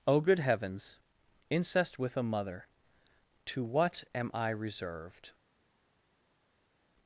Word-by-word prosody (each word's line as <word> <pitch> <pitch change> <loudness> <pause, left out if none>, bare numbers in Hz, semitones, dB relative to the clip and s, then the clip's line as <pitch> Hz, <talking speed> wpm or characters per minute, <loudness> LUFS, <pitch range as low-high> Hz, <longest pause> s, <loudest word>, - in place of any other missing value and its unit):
O 140 +2 +8
good 185 +4 +6
Heavens! 100 -9 0 0.5
incest 175 +1 +2
with 130 0 -2
a 130 - +1
mother! 100 -5 -3 0.8
To 130 - -2
what 160 +9 +2
am 120 -1 -2
I 115 0 0
reserved!" 105 -6 -6
120 Hz, 100 wpm, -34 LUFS, 105-150 Hz, 0.8 s, O